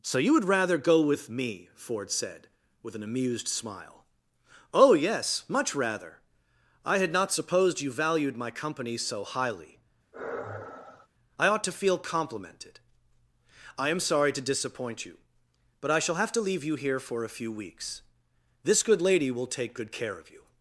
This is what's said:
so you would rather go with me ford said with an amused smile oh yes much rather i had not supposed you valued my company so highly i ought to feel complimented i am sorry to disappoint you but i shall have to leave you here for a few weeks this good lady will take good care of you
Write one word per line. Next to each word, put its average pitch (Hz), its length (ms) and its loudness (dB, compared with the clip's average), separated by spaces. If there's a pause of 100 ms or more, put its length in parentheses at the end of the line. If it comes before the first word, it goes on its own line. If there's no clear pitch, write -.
so - 160 -2
you 185 160 4
would 277 120 4
rather 185 320 4
go 160 240 6
with 143 280 0
me 110 460 -6
ford 101 360 -6
said 90 360 -6 (340)
with 110 140 -12
an 107 80 -8
amused 120 440 -4
smile 98 560 -8 (720)
oh 247 200 10
yes 165 540 0
much 247 280 -2
rather 107 460 -4 (640)
i 190 140 2
had 185 140 2
not 185 200 2
supposed 175 500 2
you 143 100 -4
valued 147 440 0
my 120 140 -6
company 117 480 -6
so 107 260 -4
highly 107 560 -4 (1600)
i 165 80 2
ought 208 180 2
to 185 160 -8
feel 185 160 2
complimented 131 840 -6 (960)
i 139 100 0
am 175 120 0
sorry 147 320 2
to 135 180 -4
disappoint - 540 -6
you 85 140 -18 (640)
but 139 100 -2
i 156 100 4
shall 165 160 -2
have 214 160 0
to 233 80 0
leave 190 240 -2
you 151 100 -2
here 135 240 -2
for 117 260 -4
a - 120 -10
few 113 140 -6
weeks - 520 -10 (600)
this 202 200 4
good 208 180 6
lady 170 300 4
will 123 160 -2
take 123 260 -4
good 110 200 -8
care 101 260 -6
of 78 100 -20
you - 180 -20 (140)